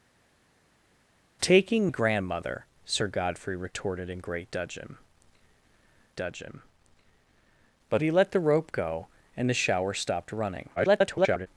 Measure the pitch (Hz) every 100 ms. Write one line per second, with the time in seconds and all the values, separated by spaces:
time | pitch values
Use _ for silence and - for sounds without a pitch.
0 | _ _ _ _ _ _ _ _ _ _
1 | _ _ _ _ - 185 190 226 190 -
2 | 110 107 92 85 67 62 - _ - -
3 | 104 95 90 82 - 90 92 - 101 90
4 | 90 90 92 85 90 92 87 - - -
5 | _ _ _ _ _ _ _ _ _ _
6 | _ - 90 - - - - _ _ _
7 | _ _ _ _ _ _ _ _ _ 113
8 | 156 170 196 196 156 151 156 - 82 80
9 | - _ _ - 123 123 - 92 95 98
10 | - 87 - 110 104 90 - - 185 202
11 | 196 - 185 87 90